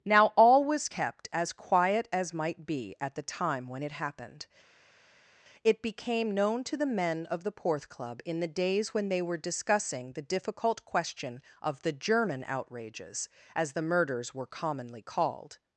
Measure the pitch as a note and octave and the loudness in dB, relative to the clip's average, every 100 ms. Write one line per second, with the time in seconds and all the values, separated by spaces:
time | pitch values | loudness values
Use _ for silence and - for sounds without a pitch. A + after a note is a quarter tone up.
0 | G3 G#3 G#3+ - A#3 C4 C#4 D4+ - - | 8 8 8 8 10 10 6 0 -2 -4
1 | B2+ - - D#3+ E3+ - - F3+ F#3 G#3+ | -4 -4 -8 -4 -4 -6 2 4 4 2
2 | A#3 F#3 F3 E3 D#3 E3+ D#3 D3 G#2 - | 0 -2 -2 -2 -4 -4 -6 -4 -4 -6
3 | C#3 D3+ C#3 - F3 C3+ B2 C3 D3 D3+ | -8 -6 -10 -4 -2 -2 -6 -8 -8 -6
4 | D3 - A#2+ D3 - _ _ _ _ _ | -8 -8 -16 -16 -20 _ _ _ _ _
5 | _ _ _ _ - - A3+ A3 A#3 - | _ _ _ _ -20 0 2 2 -4 -6
6 | - A3+ A3+ G3 G3+ A#3 B3+ C#4+ C#4+ G#3+ | -4 -2 0 2 2 0 -4 -2 0 0
7 | F3 D#3+ E3 E3+ F#3+ - F#3 D3+ - - | 0 -2 -4 -4 -4 -4 -2 -2 -4 -12
8 | A#2+ A#2+ F3 E3 E3+ D3+ F#3 G3 A3 G#3+ | -10 -8 -6 -4 -2 0 0 0 0 -2
9 | G3+ F#3 F3 E3+ F3 - - G#3 - C3+ | 0 0 0 -2 -4 -6 0 0 0 -8
10 | B2+ C3 C#3 F#3 - - A3+ A3 - F3+ | -8 -12 -4 -4 -4 -2 -2 -2 -4 -4
11 | D#3+ - C3+ A#2+ - - - C#3 E3 C#3 | -4 -8 -10 -10 -18 -6 -6 -2 -4 -4
12 | - A3+ G#3+ C3 B2+ C3 - A#2+ A2+ A2+ | 0 2 2 -2 -4 -6 -6 -10 -12 -12
13 | F2+ - - _ - D#3+ D#3+ E3 D#3+ F3 | -12 -10 -12 _ -8 -4 -4 -2 0 2
14 | D3+ B2 A#2+ C3 B2 - E3 C#3 A#2+ A#2 | 2 -2 -4 -8 -10 -6 -4 -4 -8 -14
15 | - - D#3 - D3 - _ | -6 0 0 0 -14 -20 _